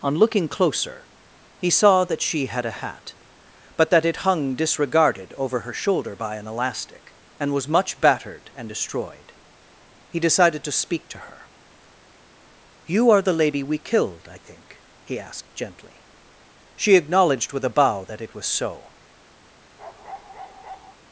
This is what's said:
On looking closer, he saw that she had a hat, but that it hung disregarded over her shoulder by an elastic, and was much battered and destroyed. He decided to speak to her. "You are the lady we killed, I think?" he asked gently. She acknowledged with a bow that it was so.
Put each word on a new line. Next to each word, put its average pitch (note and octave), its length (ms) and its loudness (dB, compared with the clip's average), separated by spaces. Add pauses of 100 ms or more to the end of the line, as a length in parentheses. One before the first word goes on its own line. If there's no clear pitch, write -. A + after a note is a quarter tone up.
On C#3+ 120 0
looking F#3 340 2
closer, - 600 -2 (500)
he F3+ 100 -2
saw F#3 360 6
that E3 160 -4
she C#3+ 260 -4
had A#2+ 180 -6
a A2 140 -8
hat, - 340 -12 (640)
but D#3+ 140 4
that D#3+ 140 4
it E3 120 0
hung D3+ 380 0
disregarded C#3+ 800 0
over B2+ 240 -4
her A2+ 140 -10
shoulder A#2 420 -2
by G#2+ 220 -8
an G#2+ 100 -12
elastic, - 720 -8 (200)
and C#3+ 140 -2
was C3+ 160 -2
much E3+ 320 0
battered A#2+ 560 0
and A#2 140 -12
destroyed. G#2+ 680 -8 (760)
He E3+ 100 -6
decided D#3+ 440 2
to D3 80 -8
speak - 380 -6
to - 100 -16
her. - 300 -20 (1400)
"You A3+ 240 4
are G3+ 140 6
the F3+ 100 2
lady D3+ 300 2
we D3 160 -2
killed, G#2 500 0
I F2+ 80 -18
think?" - 460 -20 (200)
he B2 160 -6
asked - 360 -16
gently. - 500 -12 (680)
She G3+ 200 4
acknowledged D#3+ 560 2
with C3+ 140 -4
a B2 60 0
bow G#2+ 340 2
that G#2+ 160 -12
it A2 140 -12
was G#2 100 -10
so. - 460 -6 (2250)